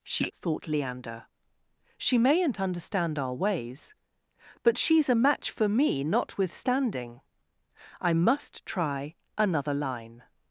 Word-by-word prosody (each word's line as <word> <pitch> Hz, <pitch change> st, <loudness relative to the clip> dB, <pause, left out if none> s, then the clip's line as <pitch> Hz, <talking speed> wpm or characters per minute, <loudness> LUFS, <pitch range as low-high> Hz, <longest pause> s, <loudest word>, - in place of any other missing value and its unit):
"She!" -, -, -1 dB
thought 165 Hz, -2 st, -4 dB
Leander; 125 Hz, -6 st, -4 dB, 0.7 s
"she 250 Hz, -, +2 dB
mayn't 275 Hz, -, +3 dB
understand 175 Hz, -3 st, -1 dB
our 130 Hz, -2 st, -2 dB
ways, 160 Hz, -, -3 dB, 0.7 s
but 465 Hz, -, +4 dB
she's 320 Hz, -4 st, +5 dB
a 250 Hz, -, +5 dB
match 270 Hz, +5 st, +3 dB
for 215 Hz, -2 st, 0 dB
me 205 Hz, -, +2 dB
notwithstanding. 185 Hz, -, -1 dB, 0.8 s
I 175 Hz, -, +2 dB
must 230 Hz, -, +1 dB
try 150 Hz, -3 st, -3 dB, 0.2 s
another 160 Hz, -9 st, +1 dB
line." 125 Hz, -4 st, -5 dB
170 Hz, 115 wpm, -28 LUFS, -, 0.8 s, she's